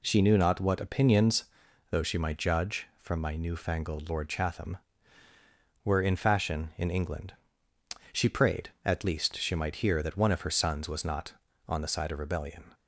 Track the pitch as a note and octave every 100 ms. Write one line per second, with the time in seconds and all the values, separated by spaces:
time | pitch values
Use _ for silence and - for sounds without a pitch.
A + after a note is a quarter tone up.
0 | - F2 G2 G#2 F2 F#2 F#2+ F#2 - -
1 | C3+ G#2 A2 - - _ _ _ _ E2+
2 | - F2 D#2+ D2+ F2+ E2 F#2 - - _
3 | - E2+ D#2 D#2 E2 E2+ - E2 D#2 D#2
4 | D#2+ D#2+ D2+ - F#2 - F2 F2+ _ _
5 | _ - - _ _ _ _ _ G#2 F#2+
6 | F#2+ F2+ A2 G2+ - D#2 D#2 - F2 F#2
7 | E2+ D#2 F#2+ - _ _ _ _ _ -
8 | - - A#2+ - B2 F2 - _ - F2+
9 | F#2+ E2 - - - F2 D#2 - G#2+ D#2+
10 | D#2 F#2+ G#2+ F2 - - E2+ D2+ D2+ D#2
11 | E2 D2+ - - _ _ - D#2+ D2+ -
12 | D#2 D2 D2 E2+ C#2+ - - _